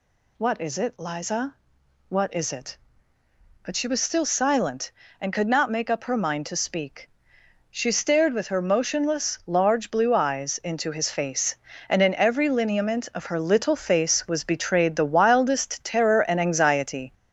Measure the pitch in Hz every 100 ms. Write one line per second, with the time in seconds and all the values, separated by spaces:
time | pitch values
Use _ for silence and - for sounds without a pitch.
0 | _ _ _ _ 226 226 160 147 226 -
1 | 170 170 175 220 269 _ _ _ _ _
2 | _ 190 196 175 156 131 - - _ _
3 | _ _ _ _ _ _ - 190 240 254
4 | - 330 294 - 269 285 160 127 - _
5 | - _ 190 208 208 254 277 226 226 226
6 | - 247 165 147 147 175 - 165 143 -
7 | - _ _ _ _ _ _ - 240 -
8 | - 302 320 233 180 190 180 208 254 294
9 | 294 302 - - - 175 196 226 214 220
10 | 233 226 147 135 139 - 175 165 165 156
11 | 151 - 139 131 - - - - - 196
12 | 190 180 208 240 302 247 220 208 208 233
13 | - 180 - 170 160 214 294 302 - 175
14 | 160 - - 165 - 165 - 180 170 160
15 | 151 160 208 247 254 269 - - - 226
16 | 226 220 - 175 175 160 151 143 135 139
17 | 131 _ _